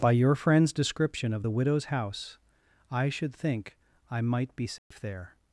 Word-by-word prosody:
By 120 -2 +6
your 125 +4 +6
friend's 155 +1 +5
description 150 -4 0
of 110 -1 -4
the 115 +1 -2
widow's 140 +5 +2
house, 120 -9 -5 0.5
I 125 +3 0
should 140 -1 -4
think 120 - -4 0.3
I 120 -1 -3
might 120 +2 -1
be 120 - -4
safe - - -11
there. 95 -3 -10
125 Hz, 175 wpm, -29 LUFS, 115-145 Hz, 0.5 s, By